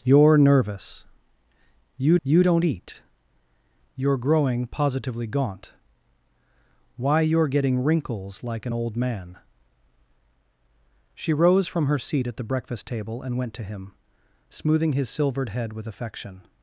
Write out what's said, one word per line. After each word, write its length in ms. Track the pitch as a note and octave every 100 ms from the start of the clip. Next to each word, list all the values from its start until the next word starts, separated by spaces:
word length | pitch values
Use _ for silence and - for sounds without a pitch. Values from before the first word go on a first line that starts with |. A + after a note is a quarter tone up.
You're 360 | B2+ C#3+ D3+ D3+
nervous; 640 | C#3 C#3+ G#2 G2+ - - - _ _ _ _ _ _ _ _
you 220 | - C#3 F3
you 220 | C3+ E3
don't 220 | F3+ E3+
eat; 360 | E3+ G2 - - _ _ _ _ _ _ _ _ _
you're 240 | - C3+ C3+
growing 480 | B2+ D#3 C#3 A#2+ B2
positively 640 | - D3 C3 B2+ A#2 A2+
gaunt. 440 | C#3 A#2+ G2 - _ _ _ _ _ _ _ _ _ _ _ _ -
Why 240 | C3 D#3
you're 260 | D#3+ D#3+ D#3
getting 380 | C#3 C3+ B2+
wrinkles 580 | C3 E3 D3 G#2+ G2 -
like 240 | A#2+ A2+ B2
an 80 |
old 240 | A#2 A#2 G#2+
man." 400 | B2+ G#2+ F2+ F2 _ _ _ _ _ _ _ _ _ _ _ _ _ _ _ _ _
She 200 | - -
rose 340 | D3+ F3 F#3 F#3
from 200 | E3+ C#3+
her 100 | D3
seat 280 | - C#3+ B2
at 120 | A#2+
the 60 |
breakfast 420 | A2+ C3 - A#2 -
table 360 | A#2 G#2 A#2
and 140 | C3 B2
went 160 | B2
to 100 | A#2
him, 280 | G2+ G2+ F#2+ _ _ _ _ _ _
smoothing 460 | - D3+ D#3 D#3+
his 160 | C#3 C3
silvered 400 | - C#3+ B2+ B2
head 240 | A2 A2+
with 120 | A2 G#2+
affection. 540 | - A2+ - G2+ F#2 - _